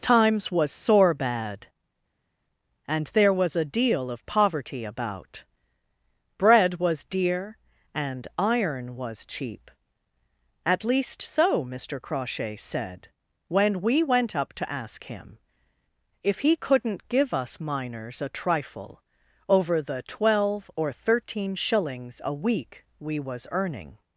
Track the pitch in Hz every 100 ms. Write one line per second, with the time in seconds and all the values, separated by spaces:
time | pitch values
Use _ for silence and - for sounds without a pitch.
0 | - 233 220 214 - 170 151 - - 208
1 | 185 143 131 120 110 101 - _ _ _
2 | _ _ _ _ _ _ _ _ - 156
3 | 151 214 202 190 180 175 151 220 254 165
4 | 127 120 - 214 202 160 - 131 110 110
5 | 113 95 - - _ _ _ _ _ _
6 | _ _ _ _ 202 233 185 175 175 160
7 | - 190 180 180 202 220 _ _ _ 160
8 | 143 131 120 - 202 240 185 135 123 123
9 | 123 113 - - 131 104 - _ _ _
10 | _ _ _ _ _ _ 165 185 220 262
11 | 254 - - - 359 277 123 127 - 139
12 | - 143 123 - 113 107 - - 101 92
13 | - _ _ _ _ 175 208 190 196 277
14 | 302 247 233 156 135 - - 139 113 -
15 | - 110 - - _ _ _ _ _ _
16 | _ _ 202 196 294 330 - 269 226 196
17 | _ 247 277 143 123 - 156 143 127 117
18 | 110 - 139 - 180 160 - 107 95 -
19 | _ _ _ _ - 190 170 165 147 131
20 | - - 220 214 202 208 - - 151 -
21 | - 233 - 214 196 190 - 220 156 127
22 | 123 - - 143 202 208 117 - _ _
23 | 151 151 135 123 - 180 190 123 73 -
24 | _